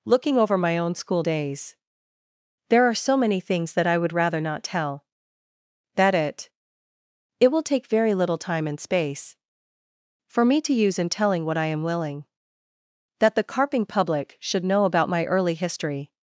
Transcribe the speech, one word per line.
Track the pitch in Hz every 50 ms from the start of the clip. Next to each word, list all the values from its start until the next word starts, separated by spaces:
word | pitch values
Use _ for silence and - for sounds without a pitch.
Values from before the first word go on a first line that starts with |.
| _
Looking | 214 226 262 - 302 269 247
over | 220 208 202
my | 185 175 170 170 170
own | 170 170 175
school | - - - 190 175
days, | 160 165 160 156 147 139 139 143 - - - _ _ _ _ _ _ _ _ _ _ _ _ _ _ _ _ _ _ _
there | 226 240 247
are | 240 220
so | - - - 269
many | 269 247 214 202 185
things | - - 190 170 170 160
that | - 180 170
I | 175 170 170
would | 170 165
rather | 165 170 170 170 160 156
not | 156 160 151 156
tell, | - - - 175 156 143 139 143 _ _ _ _ _ _ _ _ _ _ _ _ _ _ _ _ _ _ _
that | - 190 196 190
it | 170 151 147 - - - _ _ _ _ _ _ _ _ _ _ _ _ _ _ _ _ _ _ _
it | 247 254
will | 277 320
take | 311 - 285 262 -
very | _ 220 220 226 220 208
little | 185 180 175 170
time | 165 - - 170 160 156 151
and | 147 -
space | - _ 185 180 160 143 143 - - - - _ _ _ _ _ _ _ _ _ _ _ _ _ _ _ _ _ _ _
for | - 233 233
me | 240 277 311
to | 302 -
use | 277 226 214 196 180 -
in | 175 175
telling | - - 214 208 190 170 160
what | 160 156
I | 160 160
am | 156 156 151
willing | 160 165 170 170 165 147 143 147 151 _ _ _ _ _ _ _ _ _ _ _ _ _ _ _ _ _ _ _
that | - 220 _
the | 233
carping | 208 - - 254 277 285 - 247 208
public | - - 214 180 151 160 147 139 - - _
should | - - - 190
know | 175 185 190 202 202
about | 185 170 170 156 -
my | 180 170 165
early | - 185 190 185 175 165
history. | 156 180 170 - - - 151 143 139 143 _ _ _ _